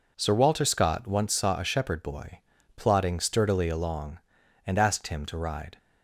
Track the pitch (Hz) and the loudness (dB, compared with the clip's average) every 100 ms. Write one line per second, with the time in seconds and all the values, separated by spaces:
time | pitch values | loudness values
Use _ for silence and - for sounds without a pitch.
0 | _ - - 107 135 131 143 - 87 78 | _ -4 0 4 4 4 -2 2 2 0
1 | - 101 104 - 101 90 90 135 - 80 | -2 -2 0 0 0 0 -2 -2 -2 -4
2 | 73 71 85 - _ _ _ - 117 98 | -6 -10 -12 -18 _ _ _ -2 4 4
3 | 92 87 - 117 104 95 85 80 85 78 | 2 -2 -2 0 2 2 0 0 -2 -4
4 | 73 80 _ _ _ _ - 95 107 - | -8 -14 _ _ _ _ -2 2 2 2
5 | - 78 71 82 82 76 76 - _ _ | -6 -8 -6 -6 -6 -6 -10 -18 _ _